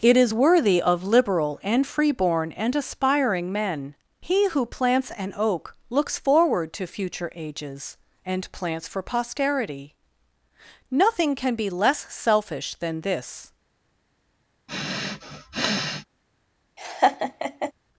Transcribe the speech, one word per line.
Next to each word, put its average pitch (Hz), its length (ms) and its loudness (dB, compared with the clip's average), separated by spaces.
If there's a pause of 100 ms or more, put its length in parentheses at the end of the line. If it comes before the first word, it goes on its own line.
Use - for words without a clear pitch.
It 240 160 8
is 240 160 4
worthy 233 500 4
of 175 220 2
liberal 190 580 2
and 233 240 2
freeborn 175 680 0
and 233 200 -2
aspiring 254 760 0
men. 165 440 -4 (260)
He 392 260 2
who 285 160 0
plants 254 540 0
an 196 180 -6
oak 202 400 -2 (140)
looks 277 280 -2
forward 269 560 2
to 185 120 -6
future 180 500 -6
ages, 147 640 -10 (260)
and 185 260 -4
plants 165 380 -6
for 190 140 -6
posterity. 240 960 -4 (960)
Nothing 311 460 2
can 254 180 0
be 214 140 -2
less 196 420 0
selfish 208 680 0
than 160 260 -4
this. 165 500 -6 (4000)